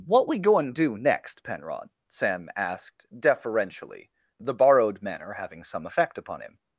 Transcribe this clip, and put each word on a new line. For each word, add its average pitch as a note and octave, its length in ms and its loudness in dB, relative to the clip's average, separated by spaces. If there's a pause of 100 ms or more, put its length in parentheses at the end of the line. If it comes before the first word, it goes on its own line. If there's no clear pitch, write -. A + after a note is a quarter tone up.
"What A#3+ 220 4
we C#4 120 -2
goin' F3 340 4
do C#3 240 0
next, A#2+ 460 0
Penrod?" D#2 480 -10 (180)
Sam F2+ 480 -4
asked F#2 500 -8 (120)
deferentially, G#2+ 920 -2 (280)
the C3 160 -6
borrowed A#2 480 6
manner F#2 320 -8
having E2+ 300 -12
some E2+ 220 -8
effect D#3+ 300 -2
upon E2+ 240 -12
him. - 200 -18 (180)